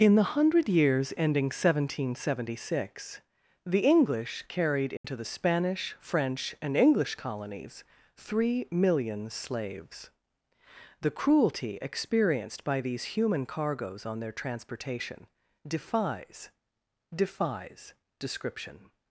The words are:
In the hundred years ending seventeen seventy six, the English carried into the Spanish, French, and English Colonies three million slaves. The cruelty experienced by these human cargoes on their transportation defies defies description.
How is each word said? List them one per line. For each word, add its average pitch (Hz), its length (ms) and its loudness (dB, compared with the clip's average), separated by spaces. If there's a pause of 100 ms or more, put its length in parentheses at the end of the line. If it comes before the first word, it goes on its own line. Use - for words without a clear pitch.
In 208 140 8
the 214 180 4
hundred 311 340 4
years 139 480 4
ending 143 360 2
seventeen 139 640 0
seventy 120 680 -4
six, - 380 -12 (420)
the 185 180 2
English 202 640 4
carried 143 440 0
into - 240 -8
the 113 160 -8
Spanish, 180 680 -2
French, 135 600 -2
and 139 160 -4
English 208 380 4
Colonies 104 720 -10 (340)
three 233 540 -2
million 131 580 2
slaves. 101 800 -8 (920)
The 151 100 2
cruelty 175 720 2
experienced 156 800 0
by 139 180 0
these 123 320 -6
human 202 320 0
cargoes 127 580 -6
on 110 180 -6
their 113 100 -6
transportation - 960 -8 (400)
defies 151 800 -4 (680)
defies 143 800 -6 (240)
description. - 720 -10 (220)